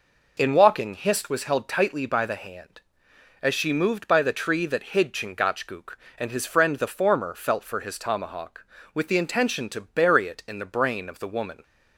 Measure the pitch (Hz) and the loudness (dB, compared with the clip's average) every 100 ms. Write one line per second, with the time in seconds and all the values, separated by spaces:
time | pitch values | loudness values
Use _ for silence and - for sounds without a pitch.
0 | _ _ _ - 135 143 208 - 110 95 | _ _ _ 0 4 8 6 6 -8 -2
1 | 196 202 - 135 - 139 110 - 202 151 | 0 0 -2 -6 0 -2 0 -2 0 -2
2 | 131 120 113 101 98 90 80 - _ _ | -2 -2 -2 -6 -10 -16 -18 -20 _ _
3 | _ _ _ _ 135 - 156 147 190 220 | _ _ _ _ -2 0 0 0 0 -2
4 | - 165 139 - - 160 170 131 - 196 | 2 4 4 -2 -2 -2 -2 -4 0 0
5 | 117 - 104 90 98 - - 87 - - | 0 -2 -8 -2 -2 -2 -10 -14 -14 -20
6 | - - 120 123 - 165 160 143 113 - | -20 -8 -6 -4 0 4 4 2 -4 2
7 | 196 175 90 - - 110 - 107 101 - | 2 2 0 -6 -2 -2 -2 -8 -6 -8
8 | - 104 85 85 82 - _ - - 151 | -4 -4 -4 -10 -12 -18 _ -20 -8 -6
9 | 156 180 175 226 247 - 117 113 101 - | 0 0 0 0 0 -2 -6 -8 -4 2
10 | 170 151 90 85 - 104 98 120 131 110 | 6 6 2 -10 -12 -10 -4 0 0 0
11 | 92 85 98 110 101 - - _ _ | -8 -10 -6 -4 -6 -10 -20 _ _